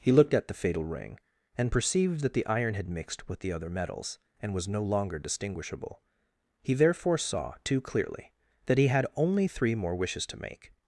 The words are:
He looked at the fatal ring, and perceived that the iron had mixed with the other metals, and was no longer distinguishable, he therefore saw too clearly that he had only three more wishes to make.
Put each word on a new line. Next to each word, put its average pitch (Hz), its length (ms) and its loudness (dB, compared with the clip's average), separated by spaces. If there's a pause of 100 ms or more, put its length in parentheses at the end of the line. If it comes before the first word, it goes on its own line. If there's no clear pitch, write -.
He 127 100 4
looked 143 220 8
at 120 160 0
the 101 40 -6
fatal 85 300 -2
ring, 65 360 -8 (360)
and 123 160 0
perceived 175 500 2
that 135 120 0
the - 120 0
iron 113 280 0
had 95 160 -4
mixed - 400 -8
with 90 100 -6
the 92 140 -2
other 82 160 -6
metals, 87 500 -6 (220)
and 104 140 -4
was 92 140 -2
no 104 140 -2
longer 98 380 0
distinguishable, 80 840 -8 (600)
he 131 120 0
therefore 160 440 4
saw 69 360 -4 (100)
too 135 160 0
clearly - 520 -4 (340)
that 131 120 4
he 139 100 6
had 131 180 2 (100)
only 190 300 2
three 113 300 0
more 90 200 -2
wishes 90 320 -2
to - 100 -12
make. - 360 -12 (140)